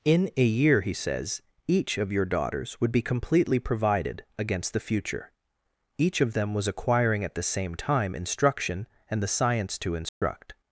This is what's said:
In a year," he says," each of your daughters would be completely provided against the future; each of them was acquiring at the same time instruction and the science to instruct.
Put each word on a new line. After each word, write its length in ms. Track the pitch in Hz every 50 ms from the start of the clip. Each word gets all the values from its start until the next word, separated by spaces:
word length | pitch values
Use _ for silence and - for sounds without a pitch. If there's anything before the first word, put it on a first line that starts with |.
| _
In 260 | 156 160 175 190 - _
a 80 | 139 127
year," 380 | 117 110 117 143 156 139 107
he 140 | 90 107 -
says," 480 | - - - 67 64 71 - - - _ _ _ _ _
each 320 | - 175 196 - - - -
of 120 | - 95
your 140 | 98 98 95
daughters 560 | 90 90 82 69 58 - 69 64 - - -
would 100 | - 113
be 120 | 123 120 -
completely 560 | - 127 120 - - 165 175 - - 135 123
provided 680 | - - 127 110 110 107 104 98 76 64 58 - - _ _ -
against 340 | 110 107 101 87 82 - -
the 60 | 110
future; 520 | - - 113 104 - - - - - - _ _ _ _ _ _ _ _ _ _ _ _ _ -
each 220 | 147 185 - -
of 140 | 143 117 110
them 200 | 110 104 104 104
was 140 | 104 98 104
acquiring 560 | - - - - 120 120 120 113 110 104 101
at 100 | 82 _
the 80 | 85
same 320 | 87 - - 98 95 90 85
time 400 | - - - 147 131 107 92 95
instruction 720 | - 90 - - - 143 143 - - - - 90 90 104 _ _ _ _ _
and 100 | 113 110
the 140 | 101 95 -
science 420 | - 135 120 120 113 98 - - -
to 160 | - 95 85
instruct. 580 | 82 87 - _ _ - 78 - - - - - _ _ _